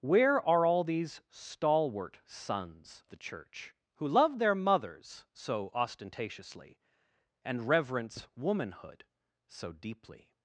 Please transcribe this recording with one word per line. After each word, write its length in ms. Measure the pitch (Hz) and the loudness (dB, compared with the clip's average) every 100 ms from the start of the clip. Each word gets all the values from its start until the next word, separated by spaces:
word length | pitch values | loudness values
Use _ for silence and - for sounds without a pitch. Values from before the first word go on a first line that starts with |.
Where 420 | 131 196 262 285 | 4 4 6 4
are 220 | - 170 | 4 4
all 180 | 170 175 | 6 4
these 380 | 165 165 165 - _ | 2 -2 -2 -8 _
stalwart 920 | - - - 151 156 151 104 90 - | -20 -18 -2 2 4 2 -4 -8 -12
sons 760 | _ - - 101 87 80 80 - _ | _ -16 -6 -4 -4 -14 -20 -20 _
the 80 | 85 | -16
church 580 | - 85 - - - _ _ | -12 -14 -14 -18 -18 _ _
who 120 | _ 147 | _ 2
love 300 | 196 311 262 | 4 4 4
their 180 | 220 | 2
mothers 720 | 196 190 185 101 76 - - _ | 4 4 2 2 -14 -18 -20 _
so 380 | - - 110 98 | -14 -4 -4 -2
ostentatiously 1040 | 120 120 - 98 - 110 - 95 92 71 - _ _ _ _ _ _ | -2 -2 -4 -12 -8 -8 -8 -16 -18 -18 -20 _ _ _ _ _ _
and 240 | - 123 117 | -6 -4 2
reverence 640 | 165 127 127 113 - - - | 2 2 -4 -4 -12 -16 -6
womanhood 680 | 151 208 110 - - 67 - _ _ _ _ | -2 0 -2 -8 -18 -18 -20 _ _ _ _
so 260 | - 90 | -12 -12
deeply? 600 | 80 110 113 - - _ _ | -10 -12 -12 -16 -20 _ _